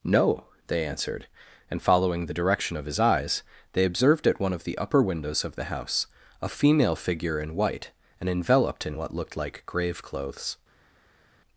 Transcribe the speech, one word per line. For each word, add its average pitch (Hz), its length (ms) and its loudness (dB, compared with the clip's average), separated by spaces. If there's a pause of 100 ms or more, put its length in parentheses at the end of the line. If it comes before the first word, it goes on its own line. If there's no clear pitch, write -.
"'No 127 420 2 (220)
they 82 180 0
answered;' 73 420 -6 (420)
and 87 100 -4
following 90 460 2
the 82 80 -8
direction 87 420 0
of 73 120 -6
his 76 120 -4
eyes, 87 440 0 (320)
they 92 100 4
observed 127 420 4
at - 140 4
one 95 140 0
of 87 100 -8
the - 140 -6
upper 131 240 2
windows 80 420 -2
of 78 100 -8
the 65 100 -6
house, - 420 -6 (340)
a - 80 -4
female 143 480 4
figure 82 420 -2
in 78 160 -6
white, 95 360 -2 (280)
and 90 100 -4
enveloped 90 580 2
in 76 120 -6
what 78 200 -6
looked 82 220 -6
like 73 280 -8
grave 87 380 -4
clothes. - 560 -8 (1000)